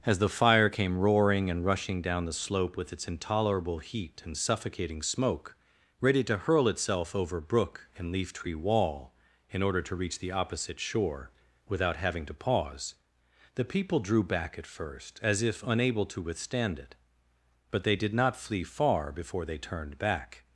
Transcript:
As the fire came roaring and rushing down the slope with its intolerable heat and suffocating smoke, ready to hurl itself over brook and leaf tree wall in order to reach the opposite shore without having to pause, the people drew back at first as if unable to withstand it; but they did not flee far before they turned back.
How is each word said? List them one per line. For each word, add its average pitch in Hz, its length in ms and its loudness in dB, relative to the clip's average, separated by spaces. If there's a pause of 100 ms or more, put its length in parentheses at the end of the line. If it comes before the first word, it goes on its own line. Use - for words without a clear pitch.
As 107 140 4
the 98 120 4
fire 110 380 6
came 95 300 0
roaring 101 540 4
and 87 140 -2
rushing 95 360 0
down 87 240 0
the 82 80 -4
slope 92 420 0
with 90 160 -6
its - 160 -8
intolerable 95 720 0
heat 85 480 -8
and 80 100 -8
suffocating 85 680 -2
smoke, 117 520 -2 (440)
ready 135 240 4
to 107 160 0
hurl 156 280 4
itself 92 480 0
over 90 240 -2
brook 95 480 0 (100)
and 85 140 -6
leaf 92 220 -4
tree 85 220 -6
wall 80 580 0 (380)
in 95 100 -2
order 95 220 2
to - 120 -6
reach 90 220 -4
the 90 140 -6
opposite 92 480 -4
shore 80 500 -2 (380)
without 87 300 0
having 85 280 -2
to 73 80 -12
pause, 73 600 -2 (580)
the 127 120 -2
people 185 340 0
drew 107 240 4
back 87 340 -2
at 82 80 -12
first - 560 -12
as 104 220 2
if 113 200 -2
unable 117 440 2
to - 140 -6
withstand 87 580 -4
it; - 160 -18 (760)
but 101 140 0
they 107 120 4
did 104 180 -2
not 123 220 2
flee 98 280 -4
far 87 480 0
before 82 340 -4
they 78 140 -6
turned 76 400 -8
back. - 440 -2 (120)